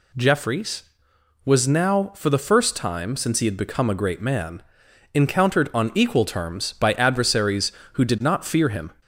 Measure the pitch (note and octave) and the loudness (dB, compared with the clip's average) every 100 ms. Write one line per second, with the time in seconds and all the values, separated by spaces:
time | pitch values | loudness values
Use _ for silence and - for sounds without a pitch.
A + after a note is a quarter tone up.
0 | _ B2 B2+ D3 A#2+ D3 G#3+ - _ _ | _ 0 2 2 -2 -4 -6 -10 _ _
1 | _ _ _ _ C3 C3+ B2+ D3+ F#3 G3 | _ _ _ _ 2 4 4 2 2 0
2 | G3 - D3+ C#3 - A3 A#3 - F#2+ E2+ | -2 -4 0 0 4 2 2 -4 -6 -4
3 | F2+ C3+ A#2+ A2+ A2+ G2 G2+ - B2 F#2+ | -4 -4 -2 0 0 -2 -4 -2 0 0
4 | G2+ E2+ B2 C3 E2 F2 - _ _ _ | -2 -2 -4 -4 -6 -12 -18 _ _ _
5 | _ D3 C#3+ F#3+ F#3+ F#3 D3 A#2+ A2 G3 | _ 0 2 2 2 2 0 0 0 2
6 | A#3 C3 G#2 G2 E2+ E2+ - - A2 - | 2 2 0 -4 -6 -8 -10 0 0 2
7 | B2+ B2 A#2+ A#2+ G#2 G2+ - - - - | 0 2 0 0 0 0 -4 -8 -10 -2
8 | A#2+ A2 C3 F#3+ - D#3+ D3+ G2+ D#2 _ | 0 2 0 -2 -2 0 0 -2 -10 _